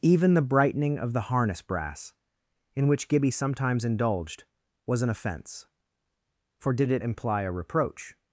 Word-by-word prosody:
Even 180 +2 +6
the 165 - +6
brightening 140 +1 +3
of 120 -3 -4
the 125 - 0
harness 110 -6 0
brass, 80 -5 -7 0.6
in 140 +1 +2
which 145 0 +2
Gibbie 145 -3 +3
sometimes 125 -2 -1
indulged, 110 -8 -2 0.4
was 125 +1 0
an 125 - +1
offence; 110 -6 -7 0.9
for 135 - -1
did 135 +1 +1
it 130 -2 +1
imply 110 -2 -2
a 95 - -3
reproach? 90 -1 -3
125 Hz, 150 wpm, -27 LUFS, 105-140 Hz, 0.9 s, Even